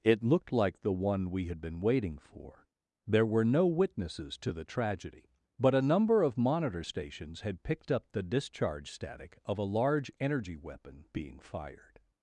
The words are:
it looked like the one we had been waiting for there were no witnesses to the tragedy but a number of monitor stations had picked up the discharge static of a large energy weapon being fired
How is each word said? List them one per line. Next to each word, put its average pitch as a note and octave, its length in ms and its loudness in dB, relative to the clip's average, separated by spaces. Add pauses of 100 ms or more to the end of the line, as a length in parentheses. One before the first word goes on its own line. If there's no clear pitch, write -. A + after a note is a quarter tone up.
it A2+ 200 6
looked C#3 280 2
like G#2 280 2
the G#2 120 0
one F#2+ 380 0
we F2+ 180 -2
had E2+ 140 -8
been E2 180 -8
waiting G2+ 380 0
for - 480 -20 (400)
there G#2+ 200 4
were A2+ 200 4
no D3 220 4
witnesses D#3+ 720 -2
to B2+ 120 -4
the D#2+ 140 -8
tragedy - 640 -6 (300)
but B2+ 160 6
a C3+ 60 6
number G3+ 420 4
of A#2+ 160 0
monitor B2 440 0
stations D#2+ 600 -10
had G2+ 240 -6
picked - 260 -4
up B2+ 220 0
the G2+ 100 -2
discharge F2 720 -4
static - 520 -12
of G2+ 140 -2
a G#2 40 -2
large B2 460 0 (120)
energy C3+ 340 -2
weapon C#2+ 560 -14
being C#2 300 -8
fired - 580 -12 (240)